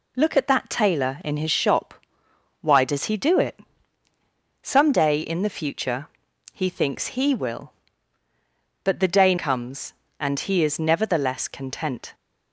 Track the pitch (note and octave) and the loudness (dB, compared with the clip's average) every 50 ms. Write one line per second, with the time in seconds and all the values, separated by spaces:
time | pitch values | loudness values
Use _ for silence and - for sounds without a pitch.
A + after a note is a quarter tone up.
0 | _ _ _ B3 C#4+ D#4+ - D4 - - C4+ - - - - - G#3+ G3 F3 D3 | _ _ _ 0 0 2 2 0 2 2 0 0 0 -4 -2 0 2 2 2 2
1 | C3 C3 C3+ D3+ - D#3 D3 D3 D#3 D#3+ - - - G#3+ E3+ - - _ - - | 0 -2 -4 -4 -6 -4 -4 -2 -2 -2 -2 0 2 2 2 2 0 _ -20 -20
2 | _ _ _ _ _ _ _ _ _ _ _ _ - D#3 D3 C3+ C3+ - D3+ C#3 | _ _ _ _ _ _ _ _ _ _ _ _ 2 4 4 4 4 2 -2 -4
3 | - - G#3+ F#3+ - D4 F#4 D#4 C#3+ A#2+ - - - _ _ _ _ _ _ _ | -2 -2 -4 0 2 2 4 4 2 0 -4 -12 -20 _ _ _ _ _ _ _
4 | _ _ _ _ _ _ _ _ _ _ _ _ _ - - - - G#3+ - F3+ | _ _ _ _ _ _ _ _ _ _ _ _ _ 2 2 4 4 4 4 4
5 | D#3+ D3+ D3 D3+ D#3 - E3 E3+ G3 G#3 - - D#3+ C#3+ C3 - - C3 A#2+ C3 | 4 4 2 0 -2 -4 -4 -2 -2 -4 -4 -4 -6 -6 -6 -6 -4 -4 -4 -6
6 | D3+ - _ _ _ _ _ _ _ - _ - F#3 F#3 - - D3+ C#3 C#3 - | -8 -12 _ _ _ _ _ _ _ -20 _ -2 -4 -2 0 0 -2 -2 -2 -6
7 | - - - B3 C4+ C#4+ C#4 F#3+ C3+ A#2 A#2 - C#3+ - _ _ _ _ _ _ | -8 -6 -4 -2 0 0 0 0 -2 -4 -4 -8 -12 -16 _ _ _ _ _ _
8 | _ _ _ _ _ _ _ _ _ _ _ _ _ _ _ _ _ G3 F#3+ E3 | _ _ _ _ _ _ _ _ _ _ _ _ _ _ _ _ _ -2 0 0
9 | F#3 F3+ - G3+ F#3+ F#3+ F3+ F3 - D3+ C3 B2 A#2+ B2 C3+ - - - _ _ | -2 2 4 4 4 4 4 0 0 -2 -2 -2 -2 -8 -10 -12 -14 -14 _ _
10 | _ _ _ _ D3+ C#3+ C#3+ C#3 - - G3 F3+ D#3+ D3+ - - D#3+ D#3 D#3+ E3+ | _ _ _ _ -2 -2 -2 -2 -2 -2 0 2 2 0 0 -2 0 0 2 0
11 | G#3+ G3+ F3+ D3+ C#3 B2+ C3 - - - - - C3+ C3+ B2+ - - D3+ B2+ A2+ | 0 -2 0 0 0 -2 -4 -4 -10 -10 -10 -10 -10 -10 -8 -6 -6 -6 -6 -6
12 | - - - _ _ _ _ _ _ _ | -10 -18 -20 _ _ _ _ _ _ _